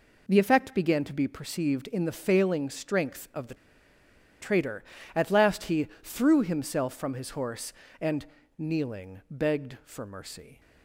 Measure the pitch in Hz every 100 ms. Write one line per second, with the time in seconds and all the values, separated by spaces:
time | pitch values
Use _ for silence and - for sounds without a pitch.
0 | _ _ - 196 196 262 262 - 160 151
1 | 143 143 135 - 143 - 156 135 - 196
2 | 165 - - 190 190 165 139 - - 196
3 | 139 - - 156 120 - _ _ _ _
4 | _ _ _ _ - 202 139 104 - -
5 | - 165 160 202 214 190 - 160 143 -
6 | - - 269 311 175 160 127 156 127 -
7 | 147 127 127 151 123 113 - - - -
8 | 160 151 - _ _ - 156 160 131 104
9 | 92 95 _ 139 151 147 131 127 - -
10 | 104 98 - - - - _ _